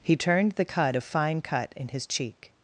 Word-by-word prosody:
He 165 Hz, -, +4 dB
turned 180 Hz, +6 st, +3 dB
the 190 Hz, -1 st, +1 dB
cud 160 Hz, -7 st, +1 dB
of 125 Hz, -, -1 dB
fine 155 Hz, 0 st, 0 dB
cut -, -, -3 dB
in 130 Hz, -3 st, -8 dB
his 130 Hz, 0 st, -5 dB
cheek. 125 Hz, -5 st, -4 dB
160 Hz, 230 wpm, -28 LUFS, 130-175 Hz, -, He